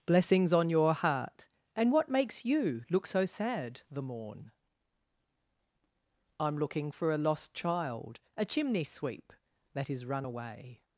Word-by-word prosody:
"Blessings 180 +1 +5
on 170 -1 +5
your 160 -1 +5
heart, - - -1 0.3
and 230 +2 +4
what 315 +1 +4
makes 265 -4 0
you 240 - +1
look 185 0 +2
so 190 +3 +2
sad 190 - -4
the 140 -2 -7
morn?" 115 -5 -10 1.9
"I'm 150 -1 0
looking 150 0 -2
for 160 +2 -1
a - - 0
lost 155 0 -1
child, 150 -10 -3 0.2
a 215 - 0
chimney 255 - 0
sweep, 140 - -7 0.4
that 140 0 -5
is 130 -3 -5
run 135 +1 -3
away." 120 -1 -10
160 Hz, 140 wpm, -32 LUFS, 135-190 Hz, 1.9 s, Blessings